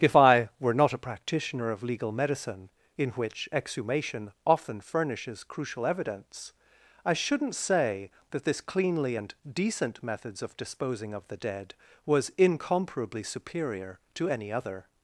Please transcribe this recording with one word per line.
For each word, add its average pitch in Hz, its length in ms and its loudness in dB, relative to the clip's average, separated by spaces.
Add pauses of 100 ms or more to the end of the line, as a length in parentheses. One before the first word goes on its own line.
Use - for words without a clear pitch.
If 151 140 4
I 123 340 10 (100)
were 123 140 2
not 139 200 4
a 120 40 -6
practitioner 123 720 -4
of 110 140 -4
legal 120 280 -4
medicine 117 580 -4 (280)
in 135 140 0
which - 400 -4
exhumation 123 800 -4 (160)
often 143 340 2
furnishes 131 640 -4
crucial 127 420 -6
evidence 135 680 -4 (520)
I 175 100 2
shouldn't 285 420 -2
say 110 540 0 (200)
that - 140 -6
this 151 160 0
cleanly 165 560 0
and 104 220 -6 (160)
decent 165 520 -2
methods 110 400 -6
of - 140 -8
disposing 113 580 -6
of 98 140 -10
the 104 80 -10
dead 98 380 -6 (300)
was 147 320 2
incomparably 175 840 2
superior 104 800 -6 (140)
to 165 140 -2
any 110 220 -4
other. 101 360 -6 (160)